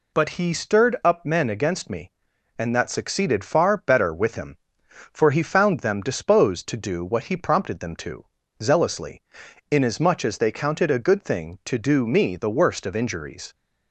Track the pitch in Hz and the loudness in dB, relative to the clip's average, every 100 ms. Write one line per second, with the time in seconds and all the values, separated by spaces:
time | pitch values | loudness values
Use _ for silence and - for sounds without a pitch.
0 | _ - 151 - 175 160 - 214 240 220 | _ -2 0 -2 -2 -2 2 4 4 4
1 | 170 175 151 165 127 104 147 185 - 87 | 2 2 0 0 0 0 -2 -2 -6 -10
2 | 87 _ _ _ _ - 117 123 120 - | -10 _ _ _ _ -6 0 2 0 -4
3 | - - 196 104 - 156 180 208 - 127 | -6 -4 0 0 2 2 2 0 2 2
4 | 90 80 110 - 71 - _ _ _ - | 2 0 -2 -2 -12 -16 _ _ _ -20
5 | - - 156 143 156 190 208 151 113 101 | -20 2 4 4 2 2 2 2 -2 -2
6 | 95 - - 214 123 87 - 117 101 87 | -4 -6 2 4 4 0 -8 -8 -6 -6
7 | 90 117 - 180 - 160 - 95 87 82 | -4 -4 -4 -6 0 -2 -2 -8 -10 -10
8 | 87 67 _ _ _ _ 107 165 139 - | -12 -12 _ _ _ _ 2 2 2 -2
9 | 73 - _ - - - _ 147 127 - | -10 -12 _ -20 -20 -20 _ 2 2 2
10 | 165 170 120 - 113 - 143 156 165 127 | 0 0 -4 0 -2 0 -4 0 0 2
11 | 117 202 - 101 80 92 - 123 127 147 | 2 0 0 -6 -6 -12 -6 -4 0 0
12 | 113 165 143 90 107 117 165 - 101 107 | 2 2 0 -2 -4 2 0 0 -6 -4
13 | 120 85 71 - - _ _ _ _ | -4 -6 -10 -14 -18 _ _ _ _